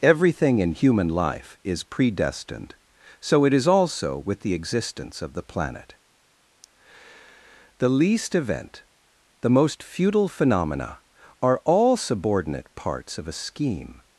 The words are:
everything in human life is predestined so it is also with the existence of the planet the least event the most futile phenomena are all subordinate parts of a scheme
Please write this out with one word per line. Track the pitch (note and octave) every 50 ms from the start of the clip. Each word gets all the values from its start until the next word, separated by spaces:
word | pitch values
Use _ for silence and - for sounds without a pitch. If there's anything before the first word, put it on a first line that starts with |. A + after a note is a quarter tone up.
| -
everything | D3 E3 D#3 F3+ F3 D3+ - D#3+ C#3 B2
in | A2 F#2 F2 D#2
human | - - C3+ A#2+ G#2 F2+ E2
life | D#2+ F2 F2 D2+ C2 - - - - _ _
is | G2 F2+ D#2+
predestined | - _ - - C3+ B2 G2 F2 E2 C#2+ C2+ - - - - G#1+ G#1 - - _ _ _ _ _ - - - _
so | - - E3 D3 C#3+
it | C#3
is | C3+ C#3 A#2+
also | E3+ F#3 G3 F#3 D#3 - - - D2 C2+
with | C#2+ C#2+ G2 G2+ -
the | - G#2 F2+
existence | E2 E2 - - - - - - - C2 - - -
of | D#2+ C#2+ C2+
the | E2+
planet | - - - F#2+ D#2 C2+ A#1+ - - - - _ _ _ _ _ _ _ _ _ _ _ _ _ - _ _ _ _ _ - - - - - - - - - - - - - - - _ _ _
the | B2+ B2
least | C3 C3+ E3 G3 A3+ G#3+ - - -
event | F3+ C#3+ G#2 D#2+ B1+ - - - - _ _ _ _ _ _ _ _ _ _ _ _
the | - A#2
most | B2 C3 D#3 D3 - _ -
futile | - - - F3+ G3+ G3+ G#3+ G3+ F3+
phenomena | - - E3 C3+ G#2+ F2+ E2+ D2+ D2 C#2 B1 A1+ - - _ _ _ _ - - _ _
are | - B2+ B2+ - _
all | - F3 G3+ A#3 B3+ B3+
subordinate | A3+ - - B2+ G2 E2+ G#2+ G#2 F#2+ E2 D2+ C#2+ C2 - _ _
parts | - - F2 C#2+ B1+ - - -
of | - D#2
a | E2 D#2
scheme | - - - _ - D3+ C3+ G2 D2 - - - - _ _ _